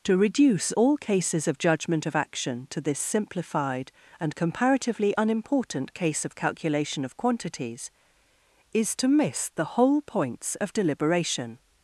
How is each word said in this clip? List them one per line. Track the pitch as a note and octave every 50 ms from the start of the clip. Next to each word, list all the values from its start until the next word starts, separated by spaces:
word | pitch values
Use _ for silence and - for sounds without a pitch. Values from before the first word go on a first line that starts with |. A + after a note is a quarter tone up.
| _
To | - F#3+
reduce | F#3 G#3 G#3+ - - D4 C#4 G#3+ D#3 - -
all | - - A3+ C4+ D4+
cases | C#4+ - - G#3 F#3+ E3+ - - D#3+ -
of | E3+ D3
judgment | _ - E3+ D#3+ D3+ - - E3 D#3 -
of | D#3+ -
action | D#3 C#3 _ - - - C#3+ A#2+ A#2+ C3 -
to | - D#3
this | C#3+ D#3 C#3
simplified | - - - - G#3+ G#3 _ - F3+ D#3+ - - D#3 C#3+ C#3 B2+ B2+ C3 - _ _ - - -
and | - E3+ D3+ -
comparatively | - F3+ E3+ - - A#3+ B3+ C#4 B3 - B3 G#3+ - G#3 G3+ -
unimportant | - A3 A3 A3+ A3+ G#3+ - C#4+ C4+ A3+ _ - C#3 C3+ - _
case | - F3+ D#3+ D3 - -
of | D3 -
calculation | - - D3+ - - - D#3+ D3 D3 D3 - - D#3 C3+
of | B2+ -
quantities, | - - B3 A#3+ A3+ - G#3 - - C3+ A#2 A#2 - - - _ _ _ _ _ _ _ _ _ _ _ _ _ _ _ _ -
is | G#3+ A3 - -
to | - -
miss | C4 C#4+ D4+ C4+ D#3 - - - - _
the | - G#3
whole | - - - B3 C4+ C#4+ D4
points | - - - G#3 D3+ B2 A#2 - - - -
of | - G3+ G3 _
deliberation. | - G3 D#3+ C#3 - D#3 D3+ F3 F3 E3 - - - B2 A2+ A2+ - _ _ _ _